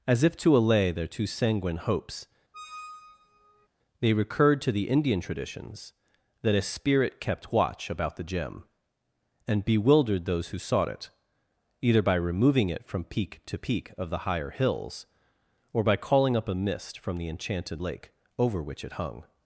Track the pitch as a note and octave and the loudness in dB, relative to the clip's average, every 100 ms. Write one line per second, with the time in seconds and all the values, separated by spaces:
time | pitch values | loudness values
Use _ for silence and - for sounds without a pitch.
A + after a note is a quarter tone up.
0 | - B2 E3 - E3+ C3+ A2+ A2 F#2 E2 | 2 4 4 4 6 6 6 4 4 0
1 | E2 - G#2 - A#2 G#2+ F2+ E2+ - F#2+ | -4 -4 -4 0 0 2 -2 -2 -2 -2
2 | - - - _ _ - C6+ C6+ C6+ C6+ | -4 -16 -16 _ _ -20 -16 -14 -14 -18
3 | C6+ C6+ C6+ _ _ _ _ _ _ _ | -20 -20 _ _ _ _ _ _ _ _
4 | A#2 G#2+ G#2 - D3 C#3+ - G#2 G2+ C3+ | 0 2 0 4 4 4 0 -2 2 2
5 | D3 F#2+ - D2 C2+ - - G#2+ - _ | 2 -2 -2 -8 -8 -10 -14 -14 -18 _
6 | _ _ _ _ A2 G2+ - - C#3+ C#3 | _ _ _ _ 0 2 0 -4 0 2
7 | B2 - - F#2+ - A2+ D2 - - D#2+ | 2 -4 -6 -6 0 0 0 -2 -8 -4
8 | D#2+ - E2 F2+ C2+ G1+ - _ _ _ | -4 -6 -6 -4 -6 -10 -18 _ _ _
9 | _ _ _ _ - G#2 G2 A2 A2 D3+ | _ _ _ _ -2 -2 2 2 6 4
10 | A#2+ F#2+ F2 F2 - F#2 - A2 D#2+ - | 4 0 0 -2 -4 -10 -2 0 0 -6
11 | - _ _ _ _ _ _ _ B2 A2+ | -16 _ _ _ _ _ _ _ 2 4
12 | G2+ F2+ F2 F2+ C3 C3+ F#2+ D#2+ - F#2+ | 4 2 0 2 4 4 0 -2 -6 -8
13 | E2 - F#2+ - - G2 - G#2+ - - | -4 -4 -4 -8 -12 -10 -4 -4 -6 -10
14 | F2 E2 G2 F2 D2 - B2+ B1+ G#1+ - | -6 -6 -4 -4 -6 -2 -2 0 -8 -14
15 | - _ _ _ _ _ _ A#2 G#2+ G2+ | -20 _ _ _ _ _ _ 0 2 0
16 | - C#3 C3+ A#2+ G#2+ F#2 G2+ - - - | 2 4 4 2 0 -2 -2 -4 -8 -10
17 | - F2 E2+ D#2+ - F#2 - D#2 F2 D2 | -6 -4 -4 -6 -6 -6 -6 -6 -6 -6
18 | - _ _ - B2 G2 C#2+ C2+ - - | -14 _ _ -2 -2 -2 -6 -8 -10 -6
19 | E2 A1+ - _ | -6 -8 -18 _